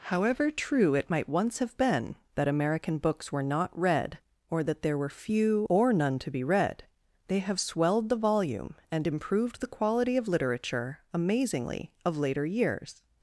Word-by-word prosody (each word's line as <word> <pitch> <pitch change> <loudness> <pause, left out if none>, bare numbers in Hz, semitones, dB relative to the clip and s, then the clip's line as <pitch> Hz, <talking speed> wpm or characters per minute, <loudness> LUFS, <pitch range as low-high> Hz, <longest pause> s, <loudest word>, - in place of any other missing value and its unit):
However 245 +11 +2
true 240 - +3
it 140 - 0
might 155 -5 -1
once 215 - 0
have 250 -2 -3
been 260 -2 +1 0.2
that 145 - +1
American 155 +3 0
books 155 +1 -2
were 140 -1 -1
not 150 +6 -1
read, 170 -4 +1 0.3
or 165 -1 0
that 155 -1 -3
there 150 -2 0
were 140 0 -2
few 215 +4 +1
or 225 +8 +5
none 140 -8 +2
to 155 +4 -8
be 130 -3 -3
read, 185 +9 +1 0.4
they 190 +1 +1
have 195 0 -1
swelled 195 +7 +2
the 250 - +3
volume 210 - 0 0.2
and 160 -1 -1
improved 195 +9 -1
the 255 - -3
quality 245 +3 +1
of 250 -4 0
literature 130 -5 -2
amazingly 170 - -1
of 175 -3 0
later 145 0 0
years. 220 +9 -2
175 Hz, 170 wpm, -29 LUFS, 145-220 Hz, 0.4 s, or